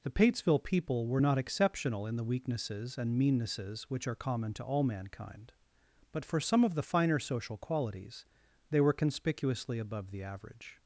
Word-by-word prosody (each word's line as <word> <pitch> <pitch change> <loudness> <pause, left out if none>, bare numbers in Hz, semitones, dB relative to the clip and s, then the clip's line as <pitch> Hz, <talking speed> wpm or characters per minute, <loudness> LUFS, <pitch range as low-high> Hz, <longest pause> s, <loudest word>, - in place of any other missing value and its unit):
The 140 - -3
Patesville 185 - +4
people 130 -11 0
were 130 +3 +2
not 140 -1 +5
exceptional 130 - 0
in 115 - -4
the 115 - -3
weaknesses 120 -1 -4
and 120 0 -1
meannesses 110 -6 0
which 130 -2 -4
are 120 - -2
common 115 -3 -3
to 120 - -9
all 140 +3 +1
mankind, 105 0 -7 0.6
but 155 - -5
for 165 - -1
some 230 +10 +5
of 220 -8 +3
the 145 - 0
finer 165 -1 +3
social 120 -4 -5
qualities 105 - -5 0.4
they 150 - +4
were 145 +1 +7
conspicuously 140 -5 -1
above 105 -3 -7
the 100 -1 -9
average. 95 0 -12
125 Hz, 170 wpm, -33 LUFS, 110-145 Hz, 0.6 s, were